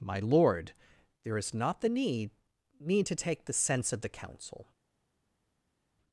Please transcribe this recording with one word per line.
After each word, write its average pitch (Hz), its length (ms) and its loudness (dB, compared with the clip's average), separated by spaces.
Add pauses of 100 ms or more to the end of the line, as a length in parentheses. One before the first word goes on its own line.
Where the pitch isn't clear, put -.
"My 98 140 -4
lord, 110 560 4 (480)
there 110 160 -4
is - 160 -4
not 120 280 -2
the 233 80 2
need 196 440 0 (480)
need 185 300 2
to - 80 -2
take - 340 -4
the - 60 -6
sense - 400 0
of 110 80 -4
the 110 80 -6
Council. - 580 -14 (1500)